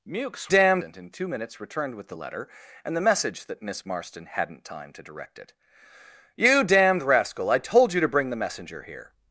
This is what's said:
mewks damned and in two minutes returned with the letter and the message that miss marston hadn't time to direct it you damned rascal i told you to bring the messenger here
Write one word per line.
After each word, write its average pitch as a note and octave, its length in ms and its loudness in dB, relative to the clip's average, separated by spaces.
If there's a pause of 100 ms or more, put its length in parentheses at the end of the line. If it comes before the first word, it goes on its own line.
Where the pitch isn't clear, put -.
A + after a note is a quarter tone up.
mewks A#3 420 -8
damned F#3+ 380 6
and E2 160 -12
in F#2 140 -16
two F#3 160 -8
minutes A#2 340 -8
returned B2+ 360 -8
with G2 100 -12
the - 100 -12
letter D#2+ 360 -10 (340)
and E3 100 -4
the F3 120 0
message D3 400 -2
that - 160 -12
miss G2+ 240 -10
marston E2+ 400 -10
hadn't D#2+ 360 -6
time D2 300 -14
to - 100 -20
direct D2+ 360 -16
it - 160 -20 (800)
you C4 280 4
damned F#3+ 380 4
rascal A#2 460 2
i A#2+ 80 4
told A3+ 380 4
you F3 60 2
to D#3 80 4
bring C3+ 200 2
the B2 80 -4
messenger E2+ 460 -8
here - 320 -16 (160)